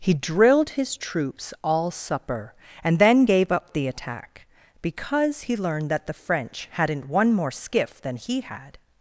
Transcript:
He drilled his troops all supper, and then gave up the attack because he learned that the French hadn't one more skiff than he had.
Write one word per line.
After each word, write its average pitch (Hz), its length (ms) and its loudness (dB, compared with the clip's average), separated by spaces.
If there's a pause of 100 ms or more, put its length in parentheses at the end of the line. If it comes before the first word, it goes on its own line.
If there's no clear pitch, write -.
He 180 140 2
drilled 233 560 4
his - 260 -4
troops - 560 -6 (100)
all 160 280 0
supper, 123 640 -6 (280)
and 165 140 2
then 233 280 6
gave 190 280 4
up - 220 -4
the 143 120 -2
attack - 600 -10 (340)
because 294 600 -2
he 240 160 -4
learned 156 340 -2
that - 160 -2
the 151 60 -8
French - 580 -6
hadn't 151 380 -2
one 208 240 2
more 170 180 0
skiff - 520 -4
than 127 140 -6
he 247 240 -4
had. 135 360 -16 (240)